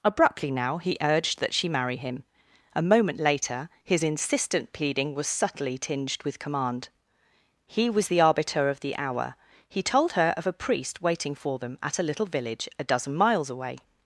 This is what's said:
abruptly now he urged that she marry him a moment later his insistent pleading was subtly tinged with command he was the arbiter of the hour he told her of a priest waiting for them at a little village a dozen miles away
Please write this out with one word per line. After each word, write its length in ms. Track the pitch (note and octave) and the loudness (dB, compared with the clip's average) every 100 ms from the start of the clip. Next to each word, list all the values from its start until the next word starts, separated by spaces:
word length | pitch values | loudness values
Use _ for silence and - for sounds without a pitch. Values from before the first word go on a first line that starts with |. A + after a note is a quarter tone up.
abruptly 460 | G#3+ G#3 E4 - D3 | 0 4 2 2 -2
now 300 | C3 B2 D#3+ | 0 -2 -2
he 180 | F3+ - | -4 0
urged 400 | D3+ D#3 D#3+ - | 2 2 2 -2
that 140 | - | -2
she 160 | - F3 | -2 -2
marry 260 | C#3+ B2+ | -2 -2
him 280 | B2 B2+ B2 - _ _ _ _ | -4 -6 -8 -12 _ _ _ _
a 80 | D#3 | -2
moment 380 | E3+ A3 G3+ - | 4 6 4 2
later 500 | D3+ D3 - B2 D#3 _ | 2 2 -2 -6 -8 _
his 180 | - F3 | 0 2
insistent 720 | D#3 D3+ - C#4+ - F3+ A#2 | 2 0 0 -2 0 -2 -2
pleading 400 | - D3 C#3 D3 | -4 -2 0 -2
was 140 | C#3+ C#3 | -2 -4
subtly 500 | - - - C#3 B2+ | -2 -2 -2 -4 -4
tinged 460 | - C#3 C3+ - | -4 -4 -2 -4
with 160 | D3 - | -6 -6
command 500 | D3 C#3+ B2+ B2 - _ _ _ _ _ _ _ _ | -6 -2 -2 -4 -10 _ _ _ _ _ _ _ _
he 220 | - A#3 | 0 2
was 180 | G#3+ G3 | 0 2
the 120 | F3 | 6
arbiter 480 | D#3+ D#3 D3+ D3+ C#3 | 6 4 0 0 0
of 120 | C#3 | 0
the 160 | C#3+ - | -6 -4
hour 380 | C#3 B2 B2 - _ - _ | -4 -4 -4 -8 _ -20 _
he 140 | G3 | -4
told 300 | - C4 E4+ | 2 2 4
her 200 | - E3 | 2 2
of 120 | - F#3 | 2 -4
a 60 | |
priest 480 | - - G3+ C3 - | -4 -2 -2 -2 -2
waiting 340 | E3+ E3+ D3 | -2 0 -4
for 240 | C#3+ D3 C3 | -4 -4 -4
them 180 | B2 C3 | -6 -6
at 160 | D3 - | -4 -2
a 40 | |
little 220 | E3 D3+ | -2 -2
village 420 | G#3 D3 A#2+ A2+ - - | -2 -2 -4 -6 -10 -8
a 40 | |
dozen 320 | C#3+ B2 - | 0 0 0
miles 340 | D3 G#3+ G#3 C3 | 2 4 4 0
away 280 | B2+ B2+ C3 _ _ | -6 -8 -10 _ _